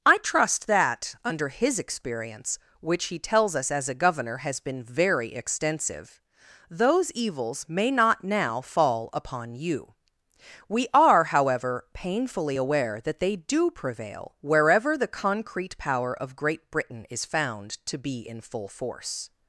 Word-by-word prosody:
I -, -, +10 dB
trust 420 Hz, -, +3 dB
that, -, -, +2 dB
under 160 Hz, -11 st, -2 dB
his 245 Hz, -, 0 dB
experience, 115 Hz, 0 st, -5 dB, 0.2 s
which 175 Hz, +2 st, -1 dB
he 170 Hz, -, -6 dB
tells 220 Hz, -4 st, +3 dB
us 135 Hz, 0 st, 0 dB
as 145 Hz, -1 st, -1 dB
a 135 Hz, -, -3 dB
governor 130 Hz, -6 st, +1 dB
has 140 Hz, -3 st, -4 dB
been 130 Hz, -2 st, -8 dB
very 125 Hz, 0 st, +1 dB
extensive, 155 Hz, +5 st, -3 dB, 0.5 s
those 300 Hz, -, +3 dB
evils 160 Hz, -, -4 dB
may 200 Hz, +10 st, +1 dB
not 225 Hz, -6 st, +4 dB
now 190 Hz, -, 0 dB
fall 115 Hz, -2 st, +1 dB
upon 120 Hz, -3 st, -8 dB
you. 160 Hz, +8 st, -5 dB, 0.7 s
We 235 Hz, +4 st, 0 dB
are, 275 Hz, -, +9 dB
however, 125 Hz, -5 st, +1 dB
painfully 185 Hz, -, -3 dB
aware 130 Hz, -5 st, 0 dB
that 155 Hz, +3 st, -5 dB
they 190 Hz, +3 st, 0 dB
do 305 Hz, -, +1 dB
prevail 115 Hz, -, -9 dB
wherever 160 Hz, -, +5 dB
the 240 Hz, -7 st, -1 dB
concrete 195 Hz, -2 st, -3 dB
power 125 Hz, -3 st, -2 dB
of 130 Hz, 0 st, -9 dB
Great 155 Hz, +1 st, -3 dB
Britain 120 Hz, -9 st, -5 dB
is 120 Hz, -, -4 dB
found 115 Hz, -10 st, -3 dB, 0.2 s
to 155 Hz, -, -3 dB
be 130 Hz, -3 st, -7 dB
in 115 Hz, +1 st, -13 dB
full 105 Hz, -3 st, -10 dB
force. -, -, -7 dB
150 Hz, 150 wpm, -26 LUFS, 125-195 Hz, 0.7 s, I